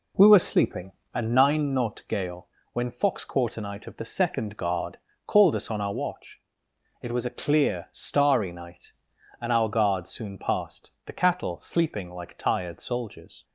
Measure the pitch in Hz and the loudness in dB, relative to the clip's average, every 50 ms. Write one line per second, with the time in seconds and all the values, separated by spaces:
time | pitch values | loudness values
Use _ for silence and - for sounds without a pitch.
0 | _ _ _ - 196 214 208 180 - - - 190 131 - - 95 90 95 _ _ | _ _ _ 6 8 10 10 8 6 4 4 2 2 2 -2 -10 -10 -10 _ _
1 | _ _ - 123 113 110 117 127 135 143 151 156 151 143 135 131 123 107 - - | _ _ -4 -4 -2 2 4 4 4 4 4 0 0 0 0 0 0 -2 -4 -8
2 | - - 110 101 95 90 87 87 - _ _ _ _ _ _ 123 120 123 - - | -8 -4 -2 -2 -2 -4 -6 -10 -12 _ _ _ _ _ _ -4 -4 -4 -2 0
3 | - 196 - - - - - 135 127 113 - 113 107 101 101 101 - 113 107 - | 0 0 0 -2 -10 -2 0 0 0 0 -2 -6 -6 -6 -8 -8 -10 -12 -10 -8
4 | 117 - - - 185 170 - 131 110 104 98 - 92 87 87 85 87 87 - _ | -6 -6 0 0 0 0 0 -4 -4 -4 -6 -4 -2 -2 0 -2 -2 -6 -8 _
5 | _ _ _ _ _ - - 208 208 165 - - - - 110 104 104 101 101 120 | _ _ _ _ _ 2 4 6 6 6 4 0 -4 -4 -4 -2 -2 -2 -2 -4
6 | 143 117 92 _ - - - _ _ _ _ _ _ _ _ _ _ _ _ _ | -4 -6 -8 _ -18 -20 -20 _ _ _ _ _ _ _ _ _ _ _ _ _
7 | - 117 117 123 113 120 _ - - - 147 156 143 117 95 87 - _ - - | -6 -4 -2 -2 -2 -4 _ -6 0 2 2 4 4 2 0 -4 -8 _ -8 -6
8 | - - - - 143 147 135 120 101 87 87 87 87 87 85 _ - - _ _ | -6 -2 2 2 4 4 2 2 0 -2 -6 -10 -12 -12 -14 _ -20 -20 _ _
9 | _ _ _ _ _ - - _ 117 117 120 117 113 107 101 117 107 101 98 92 | _ _ _ _ _ -20 -12 _ -4 0 2 2 0 2 2 2 2 2 2 0
10 | 92 - - - 110 101 98 95 - - 107 95 87 82 - - _ - _ _ | -4 -8 -8 -8 -6 -8 -8 -4 -2 -2 -2 -2 -4 -8 -12 -16 _ -20 _ _
11 | _ - - - - 180 175 - - 92 87 - - - - 175 170 - - 104 | _ -14 -4 0 0 0 0 0 -4 -6 -6 -6 -8 -4 0 0 0 0 -4 -8
12 | 90 87 90 90 87 - - - - 131 113 101 90 87 85 - - - 123 123 | -10 -8 -10 -10 -10 -12 -12 -4 -2 0 0 0 -2 -6 -8 -8 -6 -4 -4 -4
13 | 120 104 - 82 82 - - - _ _ | -4 -8 -10 -14 -16 -16 -18 -20 _ _